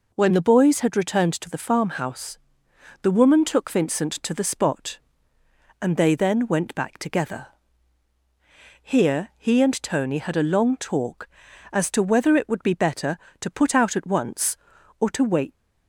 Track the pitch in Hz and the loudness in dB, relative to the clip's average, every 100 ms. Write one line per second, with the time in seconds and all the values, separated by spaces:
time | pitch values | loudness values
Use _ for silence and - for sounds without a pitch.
0 | _ - 196 185 180 233 285 285 233 202 | _ 0 2 2 4 6 6 2 -2 -2
1 | 180 202 175 - - - - 233 208 - | -2 0 0 -2 -10 -12 -2 -2 -2 -4
2 | 127 123 - - _ _ _ _ - - | -8 -10 -16 -16 _ _ _ _ -20 -4
3 | 190 190 262 311 311 254 - 196 160 - | 0 4 6 6 4 0 0 -2 -2 -2
4 | 156 - - 175 202 - 175 - - - | -4 -6 -8 -6 -6 0 0 -2 -12 -18
5 | _ _ _ _ _ _ _ _ 185 165 | _ _ _ _ _ _ _ _ -4 2
6 | 160 156 190 220 240 160 175 - 135 - | 2 2 2 0 0 -2 -2 -8 -8 -10
7 | - 185 151 - - _ _ _ _ _ | -6 -4 -4 -10 -16 _ _ _ _ _
8 | _ _ _ _ _ _ - _ - 262 | _ _ _ _ _ _ -20 _ 0 2
9 | 165 139 208 _ 226 240 269 254 - 160 | 4 2 -4 _ 0 2 2 0 -4 -4
10 | 131 147 - 165 156 190 240 254 - 156 | -2 -4 -4 -2 0 2 0 -2 -4 -4
11 | 120 - - _ - - - 202 180 - | -4 -10 -20 _ -20 -20 -6 -4 -2 -2
12 | 190 226 302 302 - 220 - 180 170 - | 2 2 4 2 0 -4 -2 0 -2 -2
13 | 143 165 - _ 180 - - 262 226 - | -6 -6 -12 _ -12 0 2 2 2 -2
14 | 180 185 120 - - - _ _ _ _ | -2 -2 -2 -6 -6 -6 _ _ _ _
15 | 220 - 247 170 135 _ _ _ | -4 0 0 0 -2 _ _ _